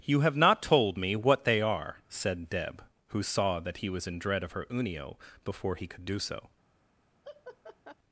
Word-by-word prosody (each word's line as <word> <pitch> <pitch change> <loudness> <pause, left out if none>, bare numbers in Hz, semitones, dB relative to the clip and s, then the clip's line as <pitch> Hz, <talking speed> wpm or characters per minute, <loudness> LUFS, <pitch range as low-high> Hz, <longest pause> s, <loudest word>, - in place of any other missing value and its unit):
"You 145 0 +3
have 160 -1 +4
not 180 +8 +7
told 110 - +4
me 95 +2 -1
what 135 +5 +4
they 115 -3 +4
are," 110 -2 -2
said 85 -2 -4
Deb, - - -5 0.2
who 105 - -3
saw 95 -2 0
that 85 +1 -8
he 105 - -4
was 90 0 -6
in 85 -1 -6
dread 95 +1 -2
of - - -14
her - - -7
unio 105 - -5 0.3
before - - -5
he - - -9
could 90 - -17
do 100 +2 -4
so. - - -6
100 Hz, 185 wpm, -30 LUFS, 90-125 Hz, 0.3 s, not